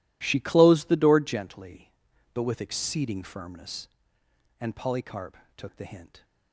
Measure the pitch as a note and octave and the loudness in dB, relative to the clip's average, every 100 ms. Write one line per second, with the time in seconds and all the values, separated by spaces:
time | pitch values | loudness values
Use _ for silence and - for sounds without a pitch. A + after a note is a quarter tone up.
0 | _ _ - C3+ - E3 E3+ E3 - E3 | _ _ -4 -4 2 8 8 8 2 2
1 | D3+ D3+ D3 A2 F#2+ - F#2+ F#2 _ _ | 6 4 2 -6 -8 -16 -18 -20 _ _
2 | _ _ _ B2 A#2+ A2+ G2+ - - D#3+ | _ _ _ -6 -6 -6 -8 -8 -6 -6
3 | B2+ F#2+ F#2 G2 F2 F2 D2+ - - _ | -6 -8 -10 -14 -14 -16 -16 -16 -16 _
4 | _ _ _ _ _ _ A#2 - C3 B2+ | _ _ _ _ _ _ -10 -8 -6 -6
5 | - G#2 F2+ - _ - - _ - G2 | -8 -12 -14 -18 _ -18 -18 _ -18 -16
6 | E2+ - _ _ _ | -20 -20 _ _ _